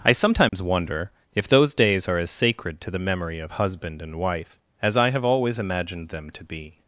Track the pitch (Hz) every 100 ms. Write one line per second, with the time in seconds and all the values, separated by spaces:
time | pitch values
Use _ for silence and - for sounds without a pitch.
0 | - 127 208 226 127 95 90 92 85 80
1 | 87 _ _ - - 135 147 - 110 95
2 | 92 87 85 - 117 117 87 80 - 90
3 | 92 92 85 82 80 - 101 90 85 78
4 | 80 80 92 85 85 _ _ _ 107 110
5 | 123 135 123 131 120 120 98 90 85 87
6 | 80 80 76 - 78 80 78 _